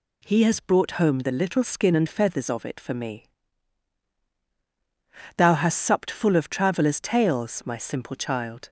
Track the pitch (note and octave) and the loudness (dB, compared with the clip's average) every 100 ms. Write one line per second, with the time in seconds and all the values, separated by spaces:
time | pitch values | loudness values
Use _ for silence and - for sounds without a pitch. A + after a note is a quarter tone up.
0 | _ _ - G#3 A3 A3 - F#3 - - | _ _ 0 4 4 0 2 2 2 2
1 | E3 C3+ C3 B2+ - - B3 - F#3+ D#3+ | 2 2 -2 -2 -2 -2 -2 0 2 4
2 | D#3+ - G#3 C#3 B2 A#2 - - - B2 | 2 0 0 0 -4 -6 -6 -12 -8 -8
3 | A#2 G#2+ _ _ _ _ _ _ _ _ | -6 -10 _ _ _ _ _ _ _ _
4 | _ _ _ _ _ _ _ _ _ _ | _ _ _ _ _ _ _ _ _ _
5 | _ - - - F3 D#3 D#3+ - - G#3 | _ -20 -14 2 4 4 0 -2 0 0
6 | - - A3 E3+ - - G3 F3+ D3 C#3+ | -2 -2 2 2 0 -2 -2 2 0 -2
7 | - A#3+ G#3+ B2+ A#2 - - A#2 - C3+ | -2 0 2 0 -4 -10 -8 -8 -6 -8
8 | - C3+ - B2+ A#2 A#2+ - | -8 -10 -4 -4 -6 -12 -18